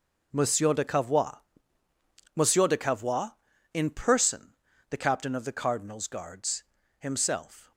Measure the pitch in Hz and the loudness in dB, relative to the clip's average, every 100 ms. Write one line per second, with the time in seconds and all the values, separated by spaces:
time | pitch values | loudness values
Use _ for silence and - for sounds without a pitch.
0 | _ _ _ 139 143 - 156 151 135 147 | _ _ _ 0 2 4 4 2 2 0
1 | 120 151 110 - _ _ _ _ _ _ | 2 2 0 -8 _ _ _ _ _ _
2 | _ - _ - 151 180 185 147 143 117 | _ -20 _ 0 2 4 4 2 0 -2
3 | 120 123 214 _ _ _ _ 165 151 - | 0 -2 -4 _ _ _ _ -4 -2 -2
4 | - 247 - - - _ _ _ _ 135 | 2 4 2 -2 -16 _ _ _ _ -2
5 | 143 135 139 127 117 - 127 120 101 107 | 0 0 -2 -4 -6 -4 -2 -2 -6 -10
6 | - 107 85 98 - - _ _ _ _ | -8 -10 -12 -8 -6 -6 _ _ _ _
7 | 139 135 - 107 80 - - | -6 -2 -2 -2 -6 -20 -20